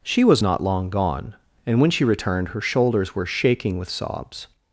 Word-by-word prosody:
She 245 - +2
was 210 - +6
not 95 -3 0
long 95 -1 -2
gone, 95 -7 -3 0.3
and 120 +2 +3
when 155 +3 +5
she 165 -4 +1
returned 90 -5 -1
her 105 +3 -8
shoulders 120 -5 0
were 95 -3 -3
shaking 105 0 0
with 90 0 -9
sobs. - - -8
100 Hz, 190 wpm, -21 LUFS, 90-120 Hz, 0.3 s, was